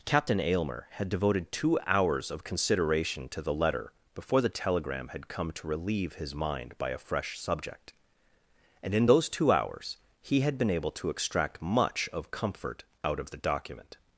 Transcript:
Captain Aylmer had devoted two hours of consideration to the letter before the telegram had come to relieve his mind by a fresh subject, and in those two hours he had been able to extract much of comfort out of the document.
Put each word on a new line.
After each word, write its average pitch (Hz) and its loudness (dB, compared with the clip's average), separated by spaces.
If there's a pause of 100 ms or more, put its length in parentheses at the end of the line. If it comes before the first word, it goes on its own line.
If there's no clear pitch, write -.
Captain 123 2
Aylmer 78 0
had 98 -6
devoted 98 2
two 160 0
hours 90 2
of 80 -8
consideration 80 0
to - -8
the 76 -2
letter 73 0 (200)
before 131 0
the 120 0
telegram 73 -2
had - -12
come 82 -4
to - -10
relieve 85 -2
his 71 -8
mind 71 -4
by 65 -4
a 65 -4
fresh - -4
subject, - -6 (920)
and 95 -2
in 113 6
those 135 8
two 147 2
hours 52 0 (220)
he 139 2
had 139 0
been 120 2
able 80 0
to - -4
extract - -2
much 107 0
of 80 -8
comfort - -6 (200)
out 76 0
of 71 -8
the 76 -12
document. 71 -6 (180)